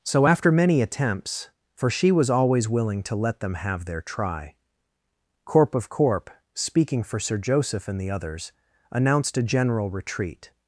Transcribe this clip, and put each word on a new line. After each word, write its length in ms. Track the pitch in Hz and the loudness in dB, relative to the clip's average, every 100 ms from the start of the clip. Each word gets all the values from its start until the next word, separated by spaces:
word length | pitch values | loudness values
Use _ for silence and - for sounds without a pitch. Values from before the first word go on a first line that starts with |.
So 220 | - 143 | 0 4
after 280 | 143 170 175 | 4 4 4
many 300 | 160 175 156 | 4 4 4
attempts 680 | 110 - 131 95 - - - _ _ | 0 0 -2 -2 -6 -10 -12 _ _
(for 140 | - 127 | -2 -2
she 220 | - 185 | 2 4
was 180 | 175 131 | 4 4
always 400 | 123 131 127 110 | 2 4 2 2
willing 340 | 117 110 101 | 0 0 -4
to 140 | - 104 | -4 -2
let 240 | 113 - | -2 -2
them 140 | 98 | -6
have 300 | 90 98 92 | -4 -4 -6
their 160 | 87 82 | -6 -8
try) 540 | - - 98 80 78 _ _ _ _ _ _ _ _ _ | -8 -6 -4 -4 -10 _ _ _ _ _ _ _ _ _
Corp 320 | - 156 147 | 2 4 4
of 140 | 127 - | 0 -6
Corp, 420 | - 143 95 - - _ | 0 2 2 -6 -20 _
speaking 500 | - - 165 151 127 | -10 -2 0 0 -2
for 160 | 107 110 | -4 -6
Sir 180 | - 107 | -4 -4
Joseph 520 | 98 139 139 104 - | 0 0 0 -6 -6
and 100 | 98 | -6
the 120 | 95 | -4
others, 420 | 98 82 78 - _ _ _ _ | -6 -6 -10 -14 _ _ _ _
announced 460 | 120 131 147 139 135 | 0 2 2 0 -2
a 60 | |
general 480 | 117 131 127 113 101 | 0 0 0 0 -2
retreat. 600 | 95 - - 90 - - _ | -6 -8 -6 -6 -8 -20 _